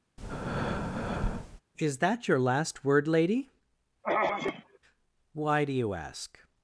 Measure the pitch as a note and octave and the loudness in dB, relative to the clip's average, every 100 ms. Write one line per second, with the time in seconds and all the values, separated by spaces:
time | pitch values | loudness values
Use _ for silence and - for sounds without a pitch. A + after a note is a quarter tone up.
0 | _ - - - - - - - - - | _ -14 -10 -8 -6 -4 -4 -4 -4 -6
1 | - - - - - - _ - D#3 C3 | -4 -2 -2 -2 -10 -18 _ -4 -4 0
2 | F3 A#3 - C#3+ B2+ C3 D#3+ - C3+ C#3+ | 0 0 2 4 4 2 0 -2 4 4
3 | D3 D#3+ E3+ A#3+ C4+ _ _ _ _ _ | 6 4 4 2 -4 _ _ _ _ _
4 | G#3 G3+ - G3+ G3 - - _ _ _ | -2 0 0 -2 -4 -6 -20 _ _ _
5 | _ _ _ D3+ D3+ D3 C#3+ C3 A2+ F2 | _ _ _ -4 0 2 2 0 0 -2
6 | D2 - - - _ _ | -8 -12 -14 -18 _ _